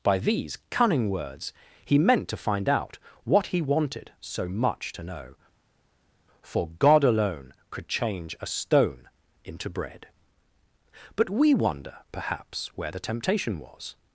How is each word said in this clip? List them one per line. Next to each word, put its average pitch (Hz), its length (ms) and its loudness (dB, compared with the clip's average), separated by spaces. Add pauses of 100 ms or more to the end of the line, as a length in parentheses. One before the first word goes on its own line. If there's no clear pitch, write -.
By 196 140 4
these 117 400 -2 (140)
cunning 143 400 2
words 73 420 -6 (320)
he 143 140 4
meant 170 300 4
to 104 80 -4
find 101 300 -2
out 135 300 -2 (260)
what 156 240 2
he 180 140 -2
wanted 143 580 -2
so - 280 -6
much 101 480 -2
to - 100 -12
know, 71 320 -10 (1080)
for 90 340 -2
God 147 260 6
alone 98 500 0 (180)
could - 160 -10
change 95 540 -4
a - 60 -8
stone 85 640 0 (340)
into 90 260 -10
bread. 87 380 -8 (1080)
But - 160 0
we 285 240 4
wonder, 90 400 0 (160)
perhaps, - 640 -8
where 80 160 -4
the 90 100 -8
temptation 117 580 -2
was. - 380 -14 (200)